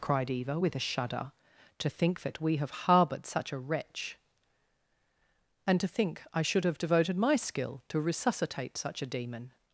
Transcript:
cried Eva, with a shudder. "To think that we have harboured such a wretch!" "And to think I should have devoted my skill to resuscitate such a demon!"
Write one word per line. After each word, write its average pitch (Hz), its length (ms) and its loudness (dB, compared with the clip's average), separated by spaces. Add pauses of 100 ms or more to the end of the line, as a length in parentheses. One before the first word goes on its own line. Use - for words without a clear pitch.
cried 131 280 2
Eva, 131 300 -2
with 175 180 0
a 135 40 -4
shudder. 123 520 -4 (460)
"To 147 120 -2
think 175 320 0
that 135 200 -6
we 160 140 2
have 143 160 -4
harboured 180 540 4
such - 260 -6
a 143 60 -6
wretch!" - 600 -8 (1500)
"And 185 120 6
to 190 80 0
think 170 360 -2 (100)
I 160 80 0
should 175 220 2
have 175 140 2
devoted 170 400 2
my 262 180 4
skill 127 540 -6
to 156 120 0
resuscitate 160 760 -2
such - 240 -8
a 139 40 -4
demon!" 120 460 -8 (220)